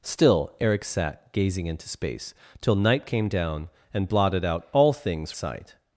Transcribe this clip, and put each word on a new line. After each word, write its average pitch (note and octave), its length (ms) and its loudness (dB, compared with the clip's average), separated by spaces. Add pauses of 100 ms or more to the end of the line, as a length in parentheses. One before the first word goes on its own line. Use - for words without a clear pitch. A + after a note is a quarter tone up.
Still G2 600 2
Eric G#2+ 240 0
sat, - 480 -6
gazing F#2+ 340 0
into E2 220 -8
space, - 440 -8 (280)
till A2+ 140 2
night A2 300 2
came G#2+ 220 -2
down E2 420 -4 (240)
and F#2+ 160 -2
blotted F#2+ 360 2
out E2+ 260 -4
all C#3+ 220 4
things D#2+ 400 -6
sight. - 420 -12 (200)